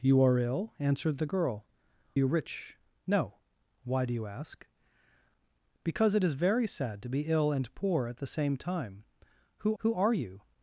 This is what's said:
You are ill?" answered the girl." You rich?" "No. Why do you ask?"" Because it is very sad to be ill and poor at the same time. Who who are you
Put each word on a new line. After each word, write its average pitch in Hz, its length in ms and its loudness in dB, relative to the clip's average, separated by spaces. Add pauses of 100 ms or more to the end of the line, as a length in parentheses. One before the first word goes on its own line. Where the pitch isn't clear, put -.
You 135 200 6
are 127 180 6
ill?" 131 400 -2
answered 143 380 2
the 151 80 0
girl." 147 420 -2 (480)
You 135 140 4
rich?" - 500 -4 (280)
"No. 170 300 0 (480)
Why 127 220 0
do 120 80 -4
you 113 120 -4
ask?"" 104 420 -12 (1160)
Because 202 320 0
it 202 80 2
is 165 100 0
very 196 340 0
sad 110 340 -6
to 123 80 -8
be 135 180 -2
ill 156 240 2
and 135 240 -2
poor 175 320 0
at 120 100 -8
the 135 100 -8
same 143 300 0
time. 120 460 -6 (560)
Who 214 200 0
who 220 160 0
are 202 200 2
you 101 280 -4 (200)